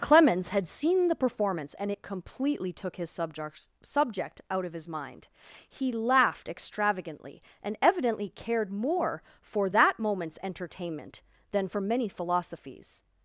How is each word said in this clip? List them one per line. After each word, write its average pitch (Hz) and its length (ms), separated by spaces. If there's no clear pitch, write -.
Clemens 247 480
had 202 180
seen 359 420
the 330 60
performance, 190 600
and 202 160
it 202 140
completely 208 680
took - 240
his 170 160
subject 156 560
subject 202 680
out 190 160
of 165 80
his 165 140
mind. 147 400
He 262 220
laughed 233 560
extravagantly, 175 960
and 214 220
evidently 254 460
cared 226 420
more 214 520
for 196 280
that 233 300
moment's 190 460
entertainment 170 800
than 196 140
for 202 140
many 214 300
philosophies. - 960